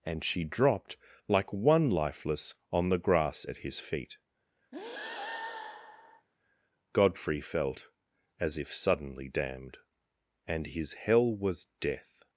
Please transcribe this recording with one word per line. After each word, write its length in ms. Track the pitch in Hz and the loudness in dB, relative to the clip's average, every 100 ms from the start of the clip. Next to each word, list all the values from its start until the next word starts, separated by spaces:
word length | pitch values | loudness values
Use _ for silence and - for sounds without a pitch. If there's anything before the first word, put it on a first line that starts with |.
And 180 | - 80 | -4 -4
she 200 | - 87 | -2 -2
dropped 540 | 80 - 135 101 - - - - - | -4 2 2 2 -4 -18 -18 -20 2
like 260 | 98 - | 2 2
one 360 | 98 123 160 151 | 2 4 6 6
lifeless 640 | 87 76 - - 76 - - _ | 4 0 -2 -4 -4 -4 -12 _
on 180 | 87 90 | 0 4
the 80 | 90 | 2
grass 480 | 98 85 73 - | 4 4 4 -4
at 120 | - 64 | -10 -8
his 220 | - - | -6 -8
feet. 380 | - 76 60 - _ _ _ _ _ 302 453 480 906 960 605 453 453 466 - - - - - - _ _ _ _ _ _ _ | -6 -6 -6 -18 _ _ _ _ _ -14 -12 -10 -10 -8 -8 -8 -10 -12 -14 -16 -20 -20 -20 -20 _ _ _ _ _ _ _
Godfrey 480 | - 98 90 - 76 | 6 6 4 -2 -2
felt 480 | - 82 69 65 - _ _ _ _ _ | -2 -2 -2 -4 -16 _ _ _ _ _
as 200 | 85 76 | -4 -4
if 160 | 69 | -6
suddenly 540 | - 95 90 69 65 69 | -2 0 0 -2 -10 -6
damned; 500 | 76 67 65 65 - _ _ _ _ _ _ - | -4 -4 -6 -14 -18 _ _ _ _ _ _ -6
and 200 | 80 73 | -4 -4
his 260 | 76 76 | -6 -6
hell 420 | - - 117 120 | -6 4 4 4
was 300 | 104 98 85 - _ | 0 -2 -2 -10 _
death. 440 | 76 65 - _ _ | -4 -4 -12 _ _